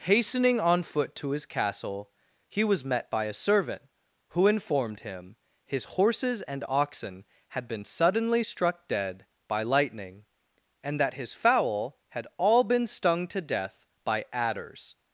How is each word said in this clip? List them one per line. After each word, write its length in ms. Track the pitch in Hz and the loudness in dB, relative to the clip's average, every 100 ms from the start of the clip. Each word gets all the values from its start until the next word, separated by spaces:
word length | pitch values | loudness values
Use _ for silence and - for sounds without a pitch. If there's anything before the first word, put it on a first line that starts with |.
Hastening 540 | - 220 226 254 247 240 | 4 2 4 2 2 4
on 220 | 170 175 | 4 2
foot 320 | 170 151 139 - | 2 -2 -2 -4
to 120 | 143 | -4
his 160 | 147 | -4
castle, 640 | - 131 104 - 107 98 104 _ _ _ _ | -4 -2 0 0 -6 -6 -10 _ _ _ _
he 140 | 202 | -2
was 200 | 214 185 | 2 0
met 280 | 131 127 - | 0 -2 0
by 140 | 113 | -2
a 100 | 107 | -2
servant, 480 | 104 - 208 139 101 _ _ _ _ _ | -2 2 2 2 -8 _ _ _ _ _
who 180 | 175 196 | 2 2
informed 540 | 214 - 139 117 107 | 2 0 0 0 -6
him 340 | 107 92 92 - _ _ | -10 -10 -14 -20 _ _
his 220 | _ 135 | _ -4
horses 560 | - - 208 220 254 226 | -4 0 2 2 -4 -4
and 240 | 185 139 - | -6 -8 -2
oxen 560 | 135 143 - 104 92 - _ _ | 0 0 -4 -8 -12 -18 _ _
had 180 | 131 120 | -10 -6
been 180 | 107 | -6
suddenly 580 | 104 - 170 202 226 233 | -6 2 2 4 0 0
struck 460 | 226 - 175 - - | 0 0 0 0 -4
dead 380 | 110 98 92 - _ _ | -2 -2 -6 -18 _ _
by 120 | 107 | -2
lightning, 600 | 113 139 139 110 95 98 _ _ _ _ _ _ | 2 2 2 -4 -12 -14 _ _ _ _ _ _
and 200 | 139 147 | -6 0
that 140 | 135 135 | -2 -2
his 180 | 120 | -10
fowl 680 | - 226 254 139 104 120 _ _ | 2 2 4 2 -2 -4 _ _
had 160 | 120 113 - | -10 -10 0
all 260 | 190 233 | 4 4
been 240 | 208 240 233 | 4 0 0
stung 400 | - 175 170 175 | 0 0 0 -2
to 140 | 196 | -6
death 440 | 147 110 95 _ _ _ - | -4 -4 -4 _ _ _ -2
by 180 | 110 - | -2 -2
adders. 640 | 123 117 101 78 - - - _ | -2 -2 -2 -8 -12 -12 -14 _